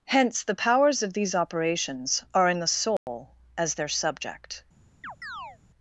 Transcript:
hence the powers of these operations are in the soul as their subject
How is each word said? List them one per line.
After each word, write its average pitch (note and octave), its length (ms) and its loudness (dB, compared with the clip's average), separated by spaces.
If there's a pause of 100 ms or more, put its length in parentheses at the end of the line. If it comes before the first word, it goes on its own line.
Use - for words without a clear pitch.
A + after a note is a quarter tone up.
hence B3+ 400 2
the G#3 100 -2
powers B3+ 480 4
of G3 100 -4
these G3+ 220 -2
operations E3 880 -2 (100)
are F#3 160 6
in F3 100 2
the E3 80 -2
soul C3+ 680 -2 (200)
as E3+ 200 0
their D3+ 140 -2
subject - 720 -6 (1160)